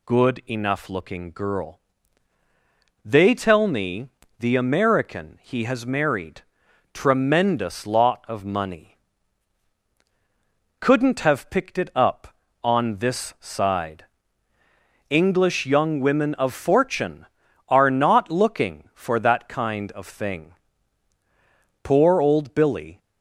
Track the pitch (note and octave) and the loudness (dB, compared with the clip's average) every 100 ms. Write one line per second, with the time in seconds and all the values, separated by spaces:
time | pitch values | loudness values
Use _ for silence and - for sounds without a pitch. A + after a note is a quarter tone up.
0 | - A#2+ B2+ B2 - A2 G#2 G2 - F#2+ | 0 2 2 0 -8 -4 -2 -4 -4 -10
1 | - F2+ F2 E2 G2+ G2 D#2+ - _ _ | -8 -12 -12 -8 -6 -6 -8 -16 _ _
2 | _ _ _ _ _ _ _ _ _ _ | _ _ _ _ _ _ _ _ _ _
3 | G#2+ C#3 F#3+ B3 - G#3+ G#3+ B2 F#2+ F#2 | 2 4 4 2 2 4 2 -2 -4 -8
4 | B2+ _ _ _ A#2+ B2+ B2+ D3+ A3+ F#3+ | -12 _ _ _ 0 0 0 0 2 0
5 | - F#2 D#2 - _ B2 A2 B2+ A#2 C3+ | -2 -10 -16 -20 _ -6 -6 -6 -6 -4
6 | D3+ A2 E2 - _ _ _ _ _ - | -2 -4 -6 -18 _ _ _ _ _ 0
7 | C#3+ C3 C3+ D#3 G3+ D3 F2+ - G#2 A2 | 2 2 2 2 2 -2 -6 -8 -2 2
8 | B2 - - G#2+ G2+ G2+ G2 E2+ D#2 _ | 2 0 -10 -10 -6 -4 -4 -8 _ _
9 | _ _ _ _ _ _ _ _ _ _ | _ _ _ _ _ _ _ _ _ _
10 | _ _ _ _ _ _ _ _ - B3+ | _ _ _ _ _ _ _ _ 2 4
11 | C4 - D#3+ C#3 - G3 - - F3 B2+ | 2 0 0 0 -2 -6 -6 -8 -4 0
12 | A2+ - - _ _ _ A#2+ A#2 A#2 G2+ | 0 0 -20 _ _ _ 0 0 0 -2
13 | B2 B2 - _ - - G2 F#2 D#2+ D#2 | -4 -4 -12 _ -14 -2 0 0 -6 -14
14 | _ _ _ _ _ _ _ _ _ _ | _ _ _ _ _ _ _ _ _ _
15 | _ D3 F#3+ F3+ F#3 - C3 C#3 D#3 D3+ | _ 2 2 2 0 -2 0 2 2 0
16 | C3+ D3 D3 C#3+ C3 - - G#3 C4 - | 0 0 -2 -2 -4 -4 0 2 0 -6
17 | G2 D2 D2+ _ _ _ _ C3 C3+ C3 | -8 -10 -20 _ _ _ _ 2 4 2
18 | D3+ A3+ - E3+ G#3+ - G#2+ D2+ - _ | 2 2 0 0 0 0 -6 -6 -20 _
19 | - A#2 A#2 A#2+ - - A2+ G#2+ G2+ G2+ | -4 0 2 0 -4 -6 -4 -4 -8 -12
20 | F#2+ - G#2 F2 D#2 _ _ _ _ _ | -18 -8 -8 -8 -12 _ _ _ _ _
21 | _ _ _ _ _ _ _ _ - C#3 | _ _ _ _ _ _ _ _ 0 4
22 | E3 F3+ D3 D3+ C#3+ - D3+ G2 D#2 E2+ | 4 4 2 0 -2 0 0 0 -10 -20
23 | _ _ | _ _